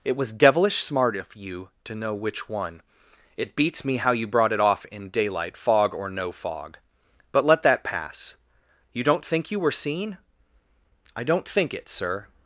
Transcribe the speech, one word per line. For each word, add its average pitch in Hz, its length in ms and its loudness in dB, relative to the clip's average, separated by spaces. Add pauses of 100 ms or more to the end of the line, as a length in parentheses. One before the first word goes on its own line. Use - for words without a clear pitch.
"It 131 120 0
was 127 180 -4
devilish 147 500 6
smart 127 320 0
of 95 200 -10
you 95 340 -10 (140)
to - 120 -10
know 110 180 -6
which 104 360 -6
one; 90 320 -6 (560)
it 110 180 -6
beats 151 300 0
me 135 120 0
how 127 140 2
you 113 160 0
brought 110 240 4
it 107 80 0
off 104 260 4
in 101 240 -14
daylight, 92 460 -2
fog 107 380 4
or 95 160 -6
no 95 220 -4
fog! 80 460 -10 (540)
But 139 140 4
let 156 180 2
that 135 200 2
pass. - 520 -10 (580)
You 123 100 -4
don't 143 200 2
think 165 280 -4
you 208 80 -4
were 165 120 0
seen?" 180 460 -8 (1000)
"I 117 80 -8
don't 156 240 0
think 180 260 0
it, - 140 -10
sir." 95 400 -6 (180)